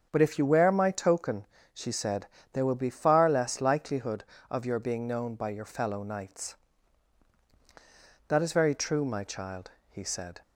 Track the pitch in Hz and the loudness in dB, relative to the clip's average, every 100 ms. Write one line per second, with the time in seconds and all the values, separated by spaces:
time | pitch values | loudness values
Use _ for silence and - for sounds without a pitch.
0 | _ 151 151 - 139 156 180 196 190 185 | _ 2 4 4 2 6 6 4 0 2
1 | 185 170 - 104 - _ _ - 123 117 | 2 2 0 -8 -10 _ _ -10 -8 -4
2 | 110 101 - - _ 135 131 127 127 - | -2 -4 -6 -20 _ -4 -2 -2 -4 0
3 | 160 160 165 139 123 - 131 147 - 139 | 4 6 6 4 0 0 0 0 -2 -6
4 | 123 107 - - _ 127 123 117 123 117 | -4 -6 -10 -20 _ -6 -4 -4 -2 -4
5 | 120 120 120 113 110 104 110 - 113 101 | -4 -4 -6 -6 -6 -6 -10 -4 -4 -4
6 | 101 104 98 - - - _ _ _ _ | -8 -10 -10 -12 -14 -14 _ _ _ _
7 | _ _ _ _ _ _ _ - _ _ | _ _ _ _ _ _ _ -20 _ _
8 | - _ _ 151 165 170 156 139 - 151 | -20 _ _ 0 2 2 2 2 -2 -2
9 | 139 107 101 - 95 92 - _ _ - | -2 -4 -6 -10 -10 -10 -14 _ _ -12
10 | 92 - 90 85 _ | -8 -8 -10 -14 _